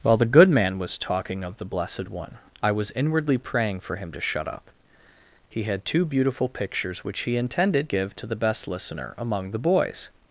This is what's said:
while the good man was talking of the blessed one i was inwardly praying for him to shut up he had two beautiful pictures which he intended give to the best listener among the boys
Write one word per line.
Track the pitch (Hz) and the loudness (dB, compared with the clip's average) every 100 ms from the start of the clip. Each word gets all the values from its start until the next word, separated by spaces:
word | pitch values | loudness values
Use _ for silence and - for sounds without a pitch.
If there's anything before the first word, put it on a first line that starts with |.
while | 117 113 | 6 4
the | |
good | 117 143 190 | 8 8 8
man | 135 95 95 | 6 2 -2
was | 90 - | -4 -6
talking | - 92 - 95 | -2 -2 -2 -6
of | 90 92 | -8 -8
the | |
blessed | 95 92 85 - 104 | -6 -4 -4 -4 -6
one | 90 - - - - | -8 -10 -14 -20 -2
i | 107 | 0
was | 104 104 | 0 -2
inwardly | 120 151 160 151 127 | 0 0 0 2 0
praying | - 123 110 92 | 0 -2 -2 -4
for | - 90 | -6 -8
him | 90 | -8
to | 71 | -6
shut | - - 76 | -4 -4 -6
up | - - _ _ _ - - _ _ _ | -10 -16 _ _ _ -20 -20 _ _ _
he | - | -6
had | 107 98 | -2 -4
two | - 165 | 0 0
beautiful | 170 135 131 - 127 | 0 2 0 0 -4
pictures | - 101 - 92 87 | -2 -6 -4 -6 -6
which | 101 98 | -8 -6
he | - 120 | -2 0
intended | 123 - 196 160 | 0 0 2 2
give | 151 95 98 - | 0 -2 -2 -6
to | 113 | -6
the | |
best | 110 110 110 - | 0 0 0 -4
listener | 90 - 80 62 - | -2 -2 -4 -8 -6
among | 117 101 95 | -2 -2 -2
the | 110 | -2
boys | 147 185 50 - - _ _ | 2 2 2 -4 -8 _ _